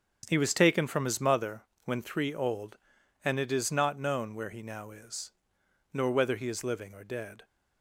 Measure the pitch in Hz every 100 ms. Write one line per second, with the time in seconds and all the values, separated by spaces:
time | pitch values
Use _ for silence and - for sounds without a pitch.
0 | _ _ - 160 139 - 175 165 147 151
1 | 131 113 135 131 110 110 _ _ - 123
2 | - - 143 147 127 107 107 - _ _
3 | _ _ 143 135 131 131 120 143 147 139
4 | 143 135 110 107 113 113 110 107 107 107
5 | 117 - - _ _ _ _ _ _ 139
6 | 127 127 127 110 123 110 123 113 98 98
7 | 104 123 107 69 - _ _ _